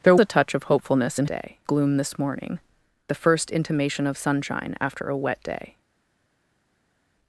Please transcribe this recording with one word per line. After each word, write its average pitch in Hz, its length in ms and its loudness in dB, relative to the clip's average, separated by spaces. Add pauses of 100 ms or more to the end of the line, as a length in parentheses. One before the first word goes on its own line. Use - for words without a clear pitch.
There 180 140 8
a - 60 8
touch - 300 0
of 139 100 -2
hopefulness 135 560 0
in 135 80 0
day - 380 -8
gloom 143 340 2
this - 220 -4
morning, 139 400 -6 (480)
the - 80 -4
first - 360 2
intimation 147 560 -2
of 139 100 -4
sunshine - 640 -4
after - 300 -4
a 139 80 -4
wet 135 260 -4
day. - 320 -10 (1500)